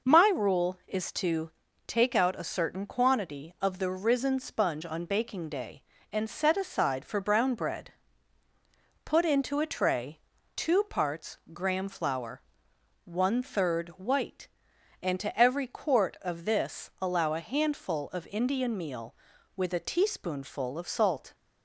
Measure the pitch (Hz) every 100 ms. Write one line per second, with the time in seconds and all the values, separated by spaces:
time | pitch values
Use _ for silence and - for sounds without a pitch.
0 | 254 320 415 330 202 180 175 185 - 185
1 | - - 180 165 160 _ _ _ - 240
2 | 247 226 180 - - - 165 190 196 -
3 | 254 262 180 143 156 _ 196 185 185 185
4 | 208 247 269 262 - - 190 151 165 160
5 | 170 202 226 190 160 143 110 - _ _
6 | _ 214 214 - 302 349 381 - 156 135
7 | - 208 190 214 269 240 156 92 - _
8 | _ _ _ _ _ _ _ _ _ _
9 | - 311 339 277 262 285 311 - 180 127
10 | 127 156 _ _ _ - - 359 403 -
11 | 147 156 - - - 165 185 185 196 -
12 | 156 131 117 123 _ _ _ _ _ _
13 | - 170 185 240 247 214 180 165 170 -
14 | 196 269 190 - - _ _ _ _ _
15 | 185 180 208 - 247 262 254 - - 254
16 | 180 - 185 170 175 214 151 - - _
17 | 185 180 160 160 170 277 302 285 - 156
18 | 143 - - 214 247 269 247 214 160 123
19 | 113 _ - _ _ - 180 175 - -
20 | 403 - 180 143 135 - 127 147 180 -
21 | 208 143 - _ _ _